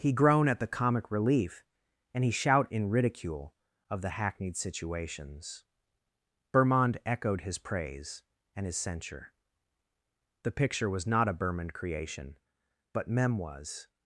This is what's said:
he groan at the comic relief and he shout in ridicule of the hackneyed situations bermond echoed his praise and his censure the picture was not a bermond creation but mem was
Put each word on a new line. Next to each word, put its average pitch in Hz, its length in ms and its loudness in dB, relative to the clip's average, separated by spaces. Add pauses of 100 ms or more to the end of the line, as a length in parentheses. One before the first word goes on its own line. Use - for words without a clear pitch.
he 143 120 2
groan 147 340 6
at 123 120 2
the 113 60 -2
comic 120 460 0
relief 107 520 2 (480)
and 127 120 0
he 120 80 4
shout 135 400 4
in 107 180 0
ridicule 92 640 0 (340)
of 101 140 -4
the 95 80 -4
hackneyed 98 480 -4
situations 82 1040 -8 (880)
bermond 131 540 4
echoed 110 360 -2
his 92 180 -8
praise 73 640 -6 (320)
and 98 100 -6
his 87 100 -4
censure 82 560 -8 (1080)
the - 80 -4
picture 120 400 0
was 95 160 -2
not 113 220 4
a 101 60 0
bermond 85 400 -2
creation 78 680 -8 (540)
but - 140 -2
mem 123 300 2
was 76 520 -8 (160)